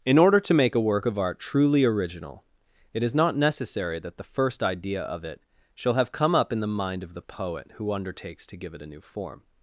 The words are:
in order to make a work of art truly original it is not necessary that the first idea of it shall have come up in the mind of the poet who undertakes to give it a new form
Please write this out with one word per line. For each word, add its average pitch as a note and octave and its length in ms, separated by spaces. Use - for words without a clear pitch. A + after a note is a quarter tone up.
in C3 140
order F#3+ 220
to G3 140
make C#3 200
a A#2+ 60
work G#2+ 260
of G#2+ 140
art F#2 220
truly C#3+ 440
original F2 600
it A2+ 80
is A#2+ 120
not D#3 220
necessary A2 640
that E2+ 160
the - 80
first - 380
idea F#2 400
of E2 220
it D#2+ 180
shall A#2+ 200
have B2 160
come D#3 240
up C#3 180
in A2+ 80
the G#2+ 60
mind F#2+ 380
of E2+ 100
the F2+ 80
poet F2 540
who G#2 160
undertakes F#2+ 560
to G2 100
give F2 160
it D#2+ 80
a D#2 60
new D2+ 140
form F2 420